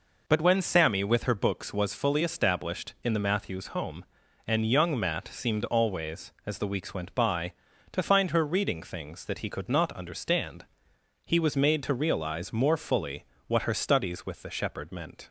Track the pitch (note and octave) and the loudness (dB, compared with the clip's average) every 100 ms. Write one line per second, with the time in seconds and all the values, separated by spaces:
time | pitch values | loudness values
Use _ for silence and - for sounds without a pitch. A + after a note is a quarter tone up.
0 | _ _ _ D3+ E3 F#3+ F3 F3 D3+ F#2+ | _ _ _ 4 6 4 4 6 6 4
1 | G2+ A#2 - A2 A2 F#2+ - G2+ G2+ - | 4 2 4 2 2 0 -4 -2 -2 0
2 | C#3+ D3 E3 - G2+ F2+ E2+ E2+ - - | 0 2 0 2 2 2 -2 -6 -10 -6
3 | B2 G#2+ G2+ G#2 - F#2 - - F#2 D#2 | -2 0 2 0 -2 -8 -6 -6 -6 -8
4 | - _ _ _ - A2 A2 C3 F3 C3 | -14 _ _ _ -2 0 4 2 2 0
5 | F#2 D#2+ - - A#2+ G#2+ - A#2 A2+ F#2 | 0 -2 -8 -6 -2 -2 0 2 2 0
6 | D#2 E2 - _ - G2+ G2+ G2 - F#2+ | -6 -8 -12 _ -10 -4 -2 -4 -4 -8
7 | F2 - A2+ F2 F2 - _ _ _ - | -6 0 0 0 -4 -10 _ _ _ -6
8 | - G3 F#3 E3 D3+ F3+ G3 E2 - F2 | 2 2 2 0 0 0 0 -4 -6 -8
9 | D2 - - G2 G#2 - F#2 C#3+ E3+ - | -8 -10 -6 -6 -4 -6 -2 0 0 -4
10 | F2 - - E3+ E2 E2 - _ _ _ | -10 -10 -2 -2 -2 -12 -18 _ _ _
11 | _ _ - E3+ D#3+ C#3 C#3+ D#3 C#3 B2 | _ _ -2 2 2 4 2 2 -2 -2
12 | D#3 G#2 D#2 D#2+ F2+ A2+ C3+ D#3+ - A#2+ | 0 0 -2 -4 -4 0 2 0 0 -2
13 | D2+ D2 _ _ _ A#2 - G#2+ - C#3 | 0 -8 _ _ _ 0 0 -4 2 2
14 | G2 F2 - E2+ F2 - G2 - D2+ F2+ | 2 -6 -8 -10 -10 -6 -4 -6 -10 -10
15 | D#2+ - - | -10 -14 -20